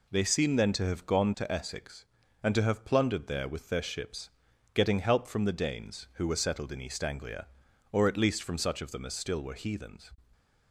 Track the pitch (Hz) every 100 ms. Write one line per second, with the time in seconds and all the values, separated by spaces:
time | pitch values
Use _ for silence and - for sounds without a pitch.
0 | _ 95 95 - 151 131 104 98 92 85
1 | - 95 101 101 - 90 - - - -
2 | _ _ _ _ 110 104 110 107 - 135
3 | 135 98 71 69 67 78 - 87 - -
4 | - - - _ _ _ _ - 104 98
5 | 107 123 - 107 101 87 80 60 53 -
6 | - - 85 78 87 82 69 67 65 -
7 | 78 71 62 52 - _ _ _ _ 104
8 | 104 98 110 - - 85 87 - 76 65
9 | 65 - - 85 67 67 107 104 55 50
10 | - - _ _ _ _ _